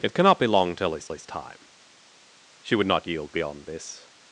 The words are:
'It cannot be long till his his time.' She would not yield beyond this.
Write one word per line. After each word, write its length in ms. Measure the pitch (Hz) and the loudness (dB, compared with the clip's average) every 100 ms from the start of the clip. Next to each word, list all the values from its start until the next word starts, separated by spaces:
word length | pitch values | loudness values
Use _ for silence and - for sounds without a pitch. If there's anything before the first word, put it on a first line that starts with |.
'It 120 | 113 | -2
cannot 260 | - 190 180 | 4 4 4
be 80 | 120 | 4
long 280 | 101 90 | 4 2
till 180 | 85 92 | 0 -4
his 140 | 78 - | -4 -10
his 140 | 78 | -14
time.' 440 | - 85 - - - - - - - - - - - - | -10 -12 -12 -20 -20 -20 -20 -20 -20 -20 -20 -20 -20 -20
She 140 | - | -2
would 120 | 113 98 | 0 2
not 200 | 85 87 | 0 0
yield 260 | 82 76 | -6 -6
beyond 340 | 85 76 71 73 | -6 -6 -8 -12
this. 420 | 80 - - - _ - | -12 -14 -18 -20 _ -20